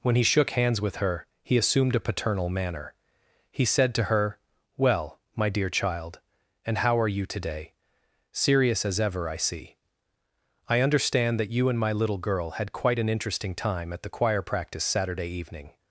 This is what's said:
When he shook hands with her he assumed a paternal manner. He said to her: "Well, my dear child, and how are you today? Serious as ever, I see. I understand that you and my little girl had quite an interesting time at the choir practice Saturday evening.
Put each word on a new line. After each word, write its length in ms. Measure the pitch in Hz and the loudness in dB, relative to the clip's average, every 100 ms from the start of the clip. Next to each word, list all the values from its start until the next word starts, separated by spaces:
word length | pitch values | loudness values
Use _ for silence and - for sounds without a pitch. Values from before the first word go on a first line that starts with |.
When 140 | 127 | 4
he 80 | 120 | 4
shook 280 | 120 - 143 | 4 4 2
hands 300 | - 123 107 | 2 2 2
with 140 | 101 | -2
her 320 | - 98 87 - _ | 0 -2 -2 -8 _
he 140 | - 120 | 0 2
assumed 380 | - 139 131 | 4 2 2
a 40 | 120 | 0
paternal 500 | - - 113 98 90 | -2 -2 -2 0 0
manner. 440 | 92 92 80 71 _ _ _ _ _ _ | -2 -2 -6 -10 _ _ _ _ _ _
He 140 | - | -2
said 280 | 123 - 127 | 0 2 2
to 100 | 117 | 0
her: 340 | 101 107 104 - _ _ _ | 0 0 0 -4 _ _ _
"Well, 440 | - 131 95 80 - _ | 0 2 2 -4 -12 _
my 140 | - 107 | -2 0
dear 200 | 98 95 | 2 0
child, 520 | - 98 85 82 - _ _ _ _ | 0 -2 -2 -8 -14 _ _ _ _
and 140 | - 107 | -4 0
how 200 | 120 120 | 2 2
are 100 | 110 | 2
you 180 | 98 98 | 0 -4
today? 460 | 98 85 78 78 _ _ _ _ _ _ | -4 -6 -6 -10 _ _ _ _ _ _
Serious 520 | - - 139 127 110 | -2 2 4 4 2
as 160 | 104 95 | -2 0
ever, 300 | 107 90 82 | -2 -2 -4
I 80 | 78 | -4
see. 380 | - 80 - _ _ _ _ _ _ _ _ _ - | -4 -6 -12 _ _ _ _ _ _ _ _ _ 0
I 140 | 120 | 2
understand 580 | 135 143 - 131 120 113 | 4 2 2 2 2 0
that 120 | 107 | 0
you 180 | 117 127 | 0 2
and 80 | 117 | 2
my 160 | 110 | 0
little 260 | 107 110 98 | 2 0 0
girl 320 | 95 95 82 | -2 -2 -2
had 200 | - 104 | -4 -6
quite 260 | - 127 123 | 0 0 2
an 120 | 110 | 0
interesting 440 | 110 107 - 98 | -2 -4 -4 -6
time 400 | 90 110 90 85 | -2 -2 -2 -4
at 80 | 85 | -8
the 80 | 98 | -8
choir 320 | - 117 104 | -2 0 0
practice 440 | - 98 80 95 | -2 -4 -4 -6
Saturday 420 | - 104 92 87 87 | -2 0 0 -4 -4
evening. 440 | 90 85 78 71 _ _ | -6 -8 -12 -14 _ _